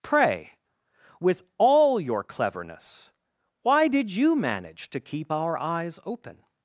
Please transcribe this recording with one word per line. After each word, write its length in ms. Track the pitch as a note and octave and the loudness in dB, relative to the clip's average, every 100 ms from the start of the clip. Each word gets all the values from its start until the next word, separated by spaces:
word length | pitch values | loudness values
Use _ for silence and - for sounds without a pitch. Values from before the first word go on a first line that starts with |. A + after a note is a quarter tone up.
Pray, 480 | - D4 G#3 F2+ D#2 _ _ _ _ _ _ _ | 2 2 4 0 -8 _ _ _ _ _ _ _
with 220 | F3+ F3+ _ - | 0 0 _ 2
all 440 | B3 D4 D4 A#3+ | 4 6 4 2
your 220 | C3+ G#2+ | -2 -4
cleverness, 920 | - - G#2+ F#2 E2+ E2 - - - _ _ _ _ _ | -4 -4 -4 -4 -14 -16 -20 -20 -20 _ _ _ _ _
why 240 | A#3+ C#4+ D#4 | 2 2 2
did 240 | C#4 A3 | 0 -2
you 240 | F#3 D4+ | 0 0
manage 540 | D#4 C#3+ G2+ E2+ E2 - | 2 -2 -4 -8 -18 -12
to 80 | C#3 | -12
keep 340 | - D3+ D3+ | -8 -10 -6
our 260 | D#3 E3 D3 | -4 -4 -4
eyes 400 | D3+ E3+ E3+ D#3+ - | -4 -6 -8 -12 -14
open? 400 | A#3+ - - _ _ | -14 -16 -20 _ _